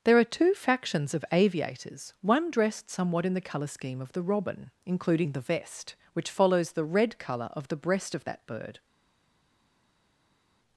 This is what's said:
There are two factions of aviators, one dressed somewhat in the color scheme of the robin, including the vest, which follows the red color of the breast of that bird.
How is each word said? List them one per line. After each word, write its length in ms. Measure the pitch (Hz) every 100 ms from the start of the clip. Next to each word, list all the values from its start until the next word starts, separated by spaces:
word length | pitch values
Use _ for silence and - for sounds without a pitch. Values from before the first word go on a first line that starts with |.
There 140 | - 233
are 220 | 226 -
two 160 | 349
factions 580 | 403 - 254 - 165 143
of 100 | 156 -
aviators, 840 | 170 208 175 - 127 - 143 - _
one 280 | 185 262 339
dressed 400 | 233 214 - -
somewhat 340 | - 180 170
in 120 | 185
the 120 | 185 -
color 200 | 147 143
scheme 340 | - 131 127
of 120 | 131
the 100 | 180
robin, 480 | 175 208 165 104 - _
including 500 | - 180 - 165 147
the 80 | 139
vest, 540 | 120 165 - - - - _
which 180 | - -
follows 400 | - 190 180 170
the 120 | -
red 360 | 156 190 226 -
color 320 | - 123 117
of 140 | - 139
the 80 |
breast 400 | 156 165 190 -
of 100 | 160
that 220 | - 113 -
bird. 340 | 110 - 113 _ _ _ _ _ _ _ _ _ _ _ _ _ _ _ _ _ _ _